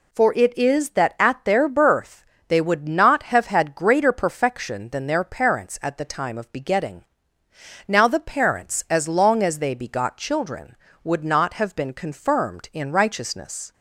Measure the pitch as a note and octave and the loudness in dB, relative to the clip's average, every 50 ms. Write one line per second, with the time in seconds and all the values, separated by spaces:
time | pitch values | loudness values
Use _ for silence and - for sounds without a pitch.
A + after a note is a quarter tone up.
0 | _ _ _ - A3 A3 - A#3 A#3+ A#3+ - - B3 B3+ C#4 D4+ D4 - _ G3 | _ _ _ 2 2 2 4 4 2 2 2 2 2 2 2 2 -2 -2 _ 0
1 | E3+ - - - G3 A#3 C4 - _ G#3 G3 A#3 D4+ D4+ B3 C#4 D4+ C4+ E3+ A#2+ | 0 0 2 2 2 2 2 0 _ 0 2 2 2 2 2 4 4 4 4 2
2 | - - - _ _ _ _ _ _ _ E3 E3 D#3+ E3+ F3 D3 D3 D3+ D#3 F3 | -2 -12 -20 _ _ _ _ _ _ _ 0 0 2 0 -2 -2 -2 -4 0 4
3 | G3+ A#3+ D4 D4 - - A#3+ A#3+ A3+ - G3+ F3 D#3 D3 C#3+ - E3 G#3 B3+ D4+ | 4 4 4 2 -2 0 0 0 2 2 0 0 0 0 -4 -2 2 2 2 4
4 | D4 C4+ - - - F3 - - - B3 B3 - - - A#2 G2+ G#2 A#2 - C#3 | 4 0 0 2 -2 -4 0 0 -2 -2 -2 -4 -10 -8 -8 -8 -8 -8 -8 -8
5 | C3+ C#3 D#3 E3+ F#3 _ - - B3+ B3 F3 A#2 F#2+ - - - - C#3 C3+ - | -4 -2 -2 -2 -2 _ -4 0 0 0 0 0 -6 -12 -14 -8 -8 -8 -6 -8
6 | D3 _ - - C#3 B2+ A2+ A#2 A#2 _ - C3 C3 - F#3 G3 F#3 A2 F#2 E2+ | -12 _ -8 -8 -8 -8 -8 -10 -12 _ -14 -12 -4 -2 -2 -2 -4 -6 -12 -16
7 | _ _ _ _ _ _ _ _ _ _ _ _ - - - - - - G3+ G3+ | _ _ _ _ _ _ _ _ _ _ _ _ -20 -20 -20 -20 -8 2 4 4
8 | A3 A#3+ C4 D#4+ D#4 - - C#4+ B3+ F#3 A#2 F2+ F#2 - - - - _ E3 E3 | 4 4 2 -2 -4 -6 -2 0 0 0 0 -2 -8 -8 -8 -8 -2 _ 0 0
9 | D3+ D#3+ E3 F3+ G3 G#3+ A3+ A3+ G3+ F3 D#3 D3+ D3+ C#3 B2+ B2 B2+ A#2+ - B2+ | 0 0 0 4 4 4 4 2 0 -2 -2 -2 -4 -4 -4 -6 -10 -8 -4 -4
10 | B2 - _ - - - D4 D#4 B3+ E3 A#2+ - D2 - - _ _ _ _ _ | -4 -4 _ -8 -6 -4 -4 -4 -4 -6 -10 -14 -14 -20 -20 _ _ _ _ _
11 | _ D#3+ E3+ E3 D3+ D#3 D#3 D3+ E3+ F3+ - - A3 G3 - - C#3+ C3 C3 - | _ -4 -4 -4 -2 0 2 2 2 0 -2 -4 -6 -4 -4 -6 -6 -6 -8 -10
12 | - D#3 C#3+ - - - D4+ C4+ D#3+ G#2+ F2 F2 - - _ D#3+ C#3+ C#3 D3+ F#3+ | -10 -10 -10 -4 -2 0 0 0 0 -4 -6 -12 -18 -14 _ -8 -8 -2 0 0
13 | G#3 A3 - - A#2+ - - F#2+ C#2+ - - - - - _ _ | 0 0 -2 -8 -10 -10 -10 -12 -12 -14 -14 -14 -14 -16 _ _